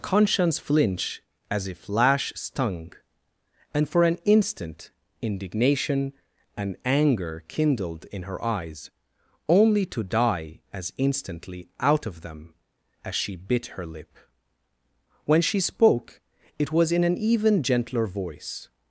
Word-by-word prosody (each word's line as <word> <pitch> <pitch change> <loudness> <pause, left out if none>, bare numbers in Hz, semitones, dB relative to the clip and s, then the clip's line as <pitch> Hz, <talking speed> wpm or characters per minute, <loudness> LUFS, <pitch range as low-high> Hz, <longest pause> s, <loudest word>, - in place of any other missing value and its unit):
Conscience 190 -5 +3
flinch 145 - 0 0.3
as 100 -2 -2
if 90 -3 -11
lash 125 +7 +3
stung 90 - -4 0.8
and 150 0 +1
for 170 +4 +3
an 170 0 +3
instant 100 - +1 0.3
indignation 130 - 0 0.4
and 100 -2 -4
anger 125 - +1
kindled 100 - -1
in 95 -3 -9
her 95 0 -8
eyes 85 -10 -4 0.6
only 205 +4 +5
to 120 -10 -5
die 95 -7 -1
as 95 -2 -6
instantly 95 -10 -3
out 145 +3 +3
of 85 -7 -8
them, 80 -1 -13 0.5
as - - -6
she 100 - -2
bit 120 +8 -2
her 90 - -6
lip. 80 -2 -14 1.1
When 155 +2 +5
she 200 +4 +1
spoke 190 - +2 0.4
it 150 0 -1
was 165 +1 +3
in 175 0 +3
an 175 +1 +2
even 215 -4 +3
gentler 120 -2 0
voice. 95 -3 -8
120 Hz, 125 wpm, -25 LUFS, -, 1.1 s, only